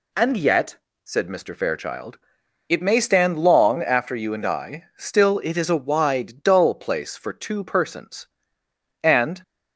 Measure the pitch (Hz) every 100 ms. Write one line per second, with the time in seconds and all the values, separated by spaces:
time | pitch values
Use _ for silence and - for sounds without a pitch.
0 | _ - 247 233 143 98 - - _ _
1 | - 117 90 92 - 85 90 80 80 64
2 | 65 - _ _ _ _ _ 165 185 233
3 | 226 190 180 156 175 151 104 127 - 127
4 | - 123 107 107 101 78 76 156 _ _
5 | - 214 202 202 160 165 170 165 127 151
6 | 151 131 104 123 - 190 156 101 - 82
7 | 71 - 104 95 - 214 92 185 160 -
8 | - - - _ _ _ _ _ _ _
9 | 160 131 123 180 _ _ _